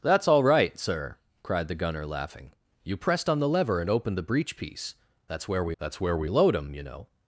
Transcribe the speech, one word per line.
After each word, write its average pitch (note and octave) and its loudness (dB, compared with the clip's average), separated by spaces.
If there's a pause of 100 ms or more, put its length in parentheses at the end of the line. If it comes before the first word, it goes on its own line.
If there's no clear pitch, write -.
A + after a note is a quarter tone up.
"That's F#3+ 4
all D3+ 6
right, C3+ 4
sir," D#2+ -4 (260)
cried E2+ -2
the E2+ -4
gunner D#2+ -4
laughing. D2 -8 (320)
"You F#2+ -6
pressed - 0
on D3+ 2
the C#3+ 2
lever A#2 2
and F#2+ -2
opened G#2+ 0
the F2+ -4
breech C3 -2
piece. - -10 (320)
That's D#2+ -8
where F#2+ 0
we E2 -4
that's - -8
where F2 2
we D#2 -2
load C#3+ 4
'em, C#2+ -6
you C#2+ -10
know." C2+ -14 (200)